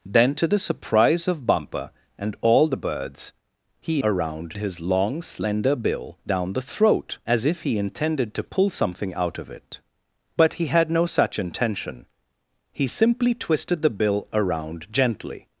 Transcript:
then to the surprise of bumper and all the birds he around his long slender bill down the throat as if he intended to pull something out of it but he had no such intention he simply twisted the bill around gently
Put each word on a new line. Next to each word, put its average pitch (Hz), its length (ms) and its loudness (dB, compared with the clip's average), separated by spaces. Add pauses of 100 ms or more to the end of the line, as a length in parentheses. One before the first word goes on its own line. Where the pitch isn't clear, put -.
then 117 300 4
to 165 120 2
the 196 120 2
surprise 135 680 2
of 160 180 -4
bumper 78 460 -2 (260)
and 104 240 -4
all 120 260 4
the 139 100 -2
birds 71 560 -6 (460)
he 160 220 -2
around 85 540 -2
his 98 240 -6
long 95 420 0
slender 110 540 -2
bill 80 500 -4
down 92 280 -2
the 127 80 -2
throat - 640 0
as 117 200 0
if 175 160 -2
he 120 160 0
intended 123 560 -2
to 107 80 -2
pull 190 280 0
something 95 440 -2
out 87 240 -2
of 67 120 -12
it - 300 -16 (560)
but 160 180 4
he 170 120 -2
had 160 240 2
no 165 160 2
such 127 320 0
intention 90 680 -4 (680)
he 139 140 -2
simply 233 480 2
twisted - 480 -2
the 156 80 4
bill 104 420 0
around 82 580 -2
gently 117 580 -2 (120)